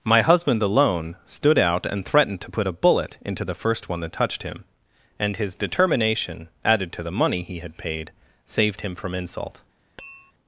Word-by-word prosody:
My 115 0 +6
husband 165 -10 +4
alone 95 - +2
stood 150 +2 +3
out 85 0 +2
and 100 -2 -3
threatened 105 -10 +3
to - - -10
put 105 - -1
a 95 - 0
bullet 90 +1 +2
into - - -5
the - - -4
first 115 0 -2
one 85 -2 -3
that 80 -1 -7
touched - - -1
him, - - -9 0.6
and 105 -1 0
his 100 -3 -4
determination, 110 - +1 0.2
added 100 -6 +3
to - - -7
the - - -6
money 90 - +1
he 90 0 -9
had 85 -1 -12
paid, 80 -1 -6 0.3
saved 105 - +1
him 95 -3 -5
from 90 0 -7
insult. 90 -1 -7
100 Hz, 185 wpm, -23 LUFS, 85-110 Hz, 0.6 s, My